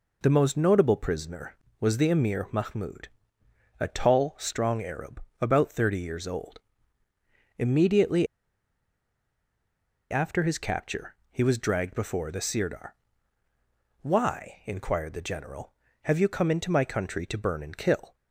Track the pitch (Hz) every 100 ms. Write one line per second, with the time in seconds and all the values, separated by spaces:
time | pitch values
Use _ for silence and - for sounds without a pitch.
0 | _ _ 143 143 139 147 165 202 139 104
1 | - 80 78 85 - _ _ _ 113 113
2 | 156 170 113 98 98 107 - 113 90 -
3 | - _ _ _ _ _ _ _ - -
4 | 120 127 143 - - - 117 113 92 73
5 | 71 - - _ 120 135 - - 113 98
6 | 85 85 90 92 - - _ _ _ _
7 | _ _ _ _ _ - 123 139 180 202
8 | - 175 - _ _ _ _ _ _ _
9 | _ _ _ _ _ _ _ _ _ _
10 | _ 123 156 - 165 156 - 85 - -
11 | - _ _ - 123 117 - 90 92 -
12 | 107 92 78 92 - 113 92 - - _
13 | _ _ _ _ _ _ _ _ _ _
14 | 139 196 247 - - - - 92 - 92
15 | 78 82 82 85 73 69 - _ _ _
16 | - 156 196 - 165 160 185 160 131 -
17 | 92 - 87 110 104 78 76 - - 151
18 | - _ _